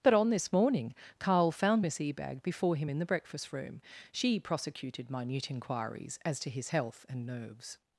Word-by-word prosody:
But 260 -5 +10
on 215 +2 +6
this 200 -7 +1
morning 185 - +4 0.2
Carl 175 -3 +6
found 205 +6 +4
Miss 165 -8 0
Ebag 145 -3 -4
before 180 +1 +1
him 150 0 -2
in 145 +2 -2
the 175 - 0
breakfast - - -2
room. - - -8 0.3
She 245 -4 +3
prosecuted 135 -8 -5
minute 130 +2 -3
inquiries 120 -4 -5
as 155 -6 -1
to 145 - -4
his 130 -1 -5
health 140 -9 -1
and 125 -2 -6
nerves. 120 -1 -10
145 Hz, 180 wpm, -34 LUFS, 125-180 Hz, 0.3 s, But